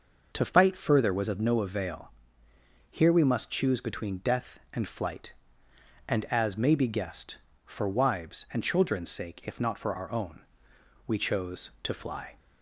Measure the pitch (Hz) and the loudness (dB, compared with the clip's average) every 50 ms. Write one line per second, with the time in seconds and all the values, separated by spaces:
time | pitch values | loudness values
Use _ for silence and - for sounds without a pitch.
0 | _ _ _ _ _ _ _ - - - - 175 190 190 185 - - - 147 139 | _ _ _ _ _ _ _ -4 -4 6 6 6 6 6 2 -2 2 4 4 6
1 | 120 104 92 98 98 107 101 95 110 117 120 117 104 92 92 101 95 90 78 - | 6 4 2 2 0 0 -2 0 0 2 2 0 0 -2 -2 -4 -4 -4 -6 -8
2 | - - - - - _ _ _ - - - - _ _ _ _ - _ - - | -12 -20 -20 -20 -20 _ _ _ -20 -20 -20 -20 _ _ _ _ -20 _ 0 4
3 | 156 170 170 175 151 135 127 120 - - - - 139 131 131 110 - 113 - - | 4 6 6 6 4 4 2 0 -2 -4 -2 0 2 2 0 0 -2 -6 -6 -4
4 | 113 101 95 92 - 123 123 127 - - - - - _ - 123 107 - - - | -4 -4 -4 -2 0 0 0 0 -2 -10 -20 -20 -20 _ -4 -4 -4 -4 -4 -4
5 | 104 87 82 - - - - - _ _ _ _ _ _ - - - - - - | -4 -4 -4 -8 -14 -16 -18 -18 _ _ _ _ _ _ -20 -20 -20 -20 -20 -20
6 | - - 131 107 - - 123 117 113 107 92 101 113 143 156 139 135 117 107 110 | -4 0 0 0 0 0 0 2 2 0 0 2 4 4 4 4 2 0 0 -4
7 | 92 - - - - - - - _ _ - _ _ - - - 110 98 95 117 | -4 -4 -8 -12 -12 -12 -12 -16 _ _ -20 _ _ -18 -6 -2 -2 0 2 2
8 | 135 131 104 87 82 - - - - - - 123 - - - 175 190 - 104 90 | 2 2 0 -2 -6 -6 -6 -6 -6 -2 -4 -4 -2 0 2 2 2 2 0 -2
9 | 87 - - - 92 85 - - - - - - 120 117 104 - - 110 92 87 | 0 -2 -2 -2 -4 -6 -10 -10 -12 -12 -4 -2 -2 -2 -2 -2 -4 -4 -2 -2
10 | 95 - 117 117 101 80 78 - - _ _ _ - _ - - - _ _ - | -4 -4 -2 -4 -4 -4 -10 -18 -20 _ _ _ -20 _ -20 -20 -20 _ _ -16
11 | - - 110 101 - - 113 98 92 90 90 - - - - - - - 98 - | -4 -2 -2 -2 0 0 0 0 -2 -4 -8 -10 -10 -14 -16 -10 -6 -6 -6 -6
12 | - - - 71 - - - - _ _ _ _ | -6 -8 -8 -8 -10 -14 -18 -20 _ _ _ _